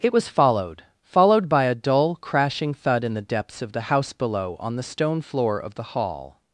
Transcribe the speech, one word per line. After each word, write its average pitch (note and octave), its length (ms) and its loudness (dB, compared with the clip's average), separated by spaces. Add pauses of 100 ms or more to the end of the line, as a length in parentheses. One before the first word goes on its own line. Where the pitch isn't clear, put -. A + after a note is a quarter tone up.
It A#3 100 2
was A#3 160 2
followed G#2 540 2 (200)
followed G3 440 4
by C#3+ 180 2
a B2 100 0
dull, C#3 400 2
crashing C#3+ 580 -2
thud B2 300 0
in A2+ 100 -4
the G#2+ 80 -4
depths G#2 400 -6
of A2 120 -8
the A2+ 180 -4
house C#3 220 0
below G2 460 -4
on A#2 160 -6
the B2 140 -8
stone D#3+ 320 -2
floor A#2 400 -2
of G#2 140 -10
the - 180 -12
hall. D#2 480 -6 (140)